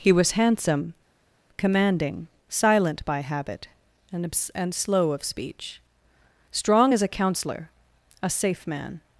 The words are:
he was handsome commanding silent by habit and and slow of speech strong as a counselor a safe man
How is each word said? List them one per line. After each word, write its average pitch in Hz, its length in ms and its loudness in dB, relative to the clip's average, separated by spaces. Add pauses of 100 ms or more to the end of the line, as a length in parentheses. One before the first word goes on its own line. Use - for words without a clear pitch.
he 196 100 4
was 175 200 4
handsome 175 640 0 (640)
commanding 185 720 0 (200)
silent 202 560 2
by 143 160 -4
habit 139 480 -8 (420)
and 175 240 -6 (200)
and 180 200 -4
slow 185 380 0
of 143 100 -6
speech - 600 -10 (680)
strong 240 440 4
as 214 100 2
a 196 60 0
counselor - 640 -4 (500)
a 190 80 -4
safe - 380 -2
man 151 320 -8 (200)